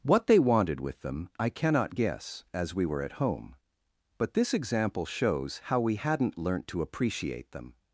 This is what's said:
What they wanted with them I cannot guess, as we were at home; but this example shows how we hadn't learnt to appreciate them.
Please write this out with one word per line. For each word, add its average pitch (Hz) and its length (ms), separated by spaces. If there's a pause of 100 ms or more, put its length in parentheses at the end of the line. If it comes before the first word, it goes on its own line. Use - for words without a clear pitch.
What 190 240
they 220 120
wanted 110 400
with 67 220
them 73 280 (100)
I 113 100
cannot 151 460
guess, 95 600
as 85 200
we 92 120
were 73 160
at 69 120
home; 64 420 (640)
but - 160
this 240 200
example 110 500
shows 73 640
how 127 140
we 113 160
hadn't 139 420
learnt 87 300
to 85 140
appreciate 73 720
them. 64 220 (200)